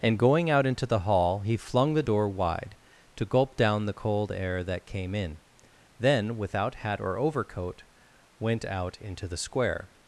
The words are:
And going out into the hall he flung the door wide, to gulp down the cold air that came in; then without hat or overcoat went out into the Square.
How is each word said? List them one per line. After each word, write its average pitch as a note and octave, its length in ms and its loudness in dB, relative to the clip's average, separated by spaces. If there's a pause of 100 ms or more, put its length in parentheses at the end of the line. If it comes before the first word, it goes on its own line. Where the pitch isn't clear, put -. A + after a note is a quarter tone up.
And A2+ 160 2
going D3 320 4
out C#3 160 4
into C3 200 0
the A#2 140 2
hall F#2 420 2
he G#2+ 160 0
flung C3+ 360 2
the D3+ 100 2
door G#2+ 280 2
wide, F#2+ 460 -2 (420)
to - 80 -2
gulp C3 320 2
down G#2+ 280 2
the G2+ 80 -2
cold G#2 380 -2
air F#2 320 -4
that F2+ 240 -6
came F#2+ 260 -6
in; E2+ 260 -4 (600)
then A#2 380 2
without G#2 380 -2
hat G#2 260 -4
or F#2+ 180 -2
overcoat A2+ 640 -4 (560)
went A2 240 0
out F#2 380 -6
into F#2+ 260 -8
the F2 80 -6
Square. F#2+ 540 -2 (180)